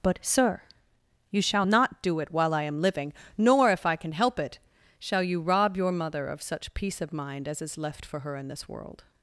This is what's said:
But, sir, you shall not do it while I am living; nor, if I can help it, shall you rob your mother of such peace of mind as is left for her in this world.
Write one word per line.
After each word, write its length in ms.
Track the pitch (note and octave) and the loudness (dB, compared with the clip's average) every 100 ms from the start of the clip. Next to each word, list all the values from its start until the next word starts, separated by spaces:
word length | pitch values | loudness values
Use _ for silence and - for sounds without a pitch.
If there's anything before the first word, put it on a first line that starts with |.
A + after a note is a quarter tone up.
But, 160 | F#3+ F3+ | 0 0
sir, 400 | - - B3 - _ _ _ _ _ _ _ | 2 4 4 0 _ _ _ _ _ _ _
you 120 | G3+ | 0
shall 240 | F#3 G3+ | 2 2
not 380 | F#3+ A3 B3+ - | 4 4 4 0
do 160 | F#3 D#3+ | -2 -2
it 120 | D3 | -2
while 240 | D#3+ D#3+ | 0 2
I 80 | D#3 | 2
am 180 | D3+ D3 | -2 0
living; 320 | F#3 D3+ C#3+ - - - | 0 0 -8 -12 -12 2
nor, 340 | A3+ C4+ B3 | 6 8 6
if 140 | F#3 | 4
I 120 | F3 D#3+ | 0 -2
can 160 | E3 | -4
help 260 | D#3 B3 - | 0 0 0
it, 200 | C#3+ - _ _ _ _ | -6 -8 _ _ _ _
shall 240 | - F#3+ | -2 0
you 180 | F#3 F3 | 0 -2
rob 360 | E3 F#3+ G#3 F#3 | 2 2 2 2
your 160 | F#3 | 0
mother 340 | F3+ D#3+ D3 C#3 | 0 -4 -4 -6
of 160 | D3 | -8
such 320 | - - - | -6 -8 -8
peace 260 | - G3 - | -6 -6 -6
of 120 | D#3+ | -6
mind 340 | D#3 C#3 C#3 C#3+ | -6 -6 -8 -8
as 140 | D3+ | -8
is 160 | D#3 - | -8 -6
left 280 | D3+ - | -8 -8
for 160 | - D3 | -12 -10
her 160 | C#3+ C#3 | -8 -8
in 120 | C3+ | -8
this 200 | C#3 - | -12 -12
world. 360 | - - - _ _ | -12 -12 -18 _ _